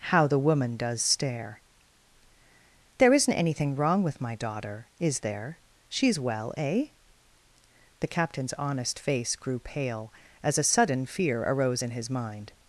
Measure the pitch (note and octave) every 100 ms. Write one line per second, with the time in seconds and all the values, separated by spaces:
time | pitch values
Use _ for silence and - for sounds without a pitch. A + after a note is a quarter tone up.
0 | - F3 D3 C#3 C#3+ D3 B2 A#2 A#2+ A#2
1 | - - C#3+ A#2+ A2 G#2+ _ _ _ _
2 | _ - - _ _ - _ _ _ -
3 | B3 C#4 B3+ - E3 D3 C#3+ C#3 D3+ F#3+
4 | F3 - A#2+ A2+ A2+ G#2+ G#2+ G#2 - _
5 | E3+ C3 A2 G2+ A#2 E3 _ _ _ -
6 | C4 E3+ B2 A2 A2 - C#3+ G#3 D4+ _
7 | _ _ _ _ _ _ _ _ - _
8 | D#3+ - E3 - C3 - C#3+ C#3 A#2+ -
9 | - C3 A#2 - - B2 - D3 C3 A2+
10 | A2 - - - D3+ D3+ D3 - A3+ C3
11 | C3 - E3+ A#2 - C3+ C3 B2 A#2+ A#2
12 | A2+ B2+ A2+ G#2 G#2 -